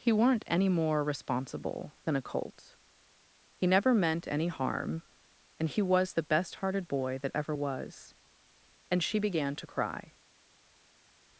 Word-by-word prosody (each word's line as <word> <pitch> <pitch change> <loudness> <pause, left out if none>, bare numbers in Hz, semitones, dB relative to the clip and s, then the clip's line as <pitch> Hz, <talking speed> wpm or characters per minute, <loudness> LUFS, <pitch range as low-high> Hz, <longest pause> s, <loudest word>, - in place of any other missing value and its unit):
He 240 - +5
weren't 230 +2 +5
any 185 +3 +3
more 160 -4 +2
responsible 135 -1 -4
than 155 - +1
a 135 - +1
colt. - - -7 0.8
He 180 - +1
never 195 +8 +6
meant 170 -6 +2
any 155 +3 0
harm, 160 +1 -2 0.6
and 160 - +1
he 210 - 0
was 185 -1 +3
the 165 - +1
best 155 +4 +1
hearted 190 -1 -2
boy 130 -2 -2
that 135 0 -4
ever 150 +1 -1
was", 145 -3 -5 0.8
and 180 -1 +3
she 215 +6 +1
began 160 -9 0
to - - -8
cry. - - -4
165 Hz, 145 wpm, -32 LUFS, 145-190 Hz, 0.8 s, never